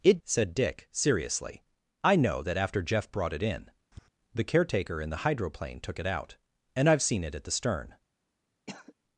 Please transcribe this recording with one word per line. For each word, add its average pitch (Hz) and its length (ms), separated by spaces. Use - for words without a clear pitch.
"It," 180 200
said 95 320
Dick, 110 360
seriously. 78 720
"I 190 120
know 87 260
that 85 160
after 98 240
Jeff 107 300
brought 82 220
it 78 100
in, 92 260
the 113 160
caretaker 104 500
in 78 120
the 78 180
hydroplane 82 540
took - 160
it 85 80
out, 92 320
and 135 140
I've 156 140
seen 101 200
it 76 120
at 73 100
the - 60
stern." 78 460